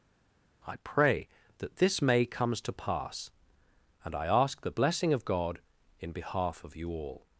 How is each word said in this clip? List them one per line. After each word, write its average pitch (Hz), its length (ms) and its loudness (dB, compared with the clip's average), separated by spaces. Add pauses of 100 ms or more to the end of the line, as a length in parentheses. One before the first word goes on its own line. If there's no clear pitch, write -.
(680)
I - 160 -8
pray 127 440 4 (320)
that - 180 -8
this - 240 4
may 123 240 6
comes 120 360 -2
to 120 120 -6
pass - 580 -6 (720)
and 80 120 -6
I 78 100 -2
ask 120 360 2
the 82 100 -4
blessing 156 420 0
of 123 120 -2
God 87 340 -2 (400)
in 85 120 -8
behalf 85 520 -4
of 76 120 -16
you 82 140 -6
all. 73 360 -8 (160)